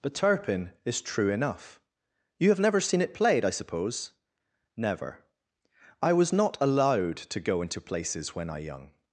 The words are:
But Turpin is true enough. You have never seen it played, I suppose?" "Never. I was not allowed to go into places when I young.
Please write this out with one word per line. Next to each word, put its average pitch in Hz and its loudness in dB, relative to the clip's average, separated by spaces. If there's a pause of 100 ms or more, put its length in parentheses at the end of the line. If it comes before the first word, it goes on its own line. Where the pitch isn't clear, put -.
But 127 -6
Turpin 117 0 (120)
is - -4
true - 0
enough. 120 -4 (600)
You 180 4
have 190 4
never 202 4
seen 180 0
it - -2
played, 208 2
I 95 2
suppose?" - -6 (640)
"Never. 95 -6 (760)
I 175 2
was 175 4
not 202 2
allowed 135 2
to - -8
go 92 0
into 87 -4
places 85 -6
when 85 -6
I 76 -8
young. 71 -12 (200)